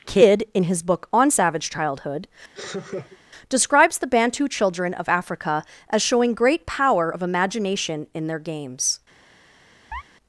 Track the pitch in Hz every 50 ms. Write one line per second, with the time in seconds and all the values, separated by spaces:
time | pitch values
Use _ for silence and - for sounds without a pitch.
0 | _ - - - 254 196 202 208 226 _ _ 202 180 160 190 170 170 175 180 -
1 | - _ - 226 262 294 - - 185 170 156 160 - - - 190 156 151 139 139
2 | - 147 139 160 190 _ _ - - - _ - - - - 196 - - - 185
3 | - - - _ _ _ - - - _ 262 254 - - 285 277 320 339 - -
4 | - 254 - 233 226 247 240 - 285 269 - - 220 190 175 175 180 175 190 -
5 | 175 - 170 175 180 - 180 - - 165 151 151 - - - - - _ - 214
6 | - - 247 240 240 240 226 - 233 254 311 339 _ - - - 277 269 226 175
7 | 165 165 - 175 185 175 180 175 185 196 190 233 202 190 196 196 - - 160 151
8 | 151 _ _ 165 156 156 160 156 156 165 160 151 147 131 127 135 - - - -
9 | _ _ _ _ _ _ _ _ _ _ _ _ _ _ _ _ _ _ 906 1047
10 | - _ _ _ _